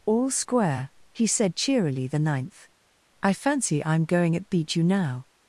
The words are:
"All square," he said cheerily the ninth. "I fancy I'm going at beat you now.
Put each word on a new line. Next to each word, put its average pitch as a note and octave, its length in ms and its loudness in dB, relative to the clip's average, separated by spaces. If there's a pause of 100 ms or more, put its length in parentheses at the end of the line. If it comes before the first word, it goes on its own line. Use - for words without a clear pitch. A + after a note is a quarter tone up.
"All A#3 240 2
square," E3 640 0 (200)
he A3 160 0
said F#3+ 280 0
cheerily D3 520 0
the D3 120 -2
ninth. D3 480 -2 (540)
"I G3 120 2
fancy B3 500 -2
I'm D#3+ 220 2
going E3+ 300 2
at F#3 140 -8
beat E3 260 -2
you E3+ 80 2
now. E3 420 0 (220)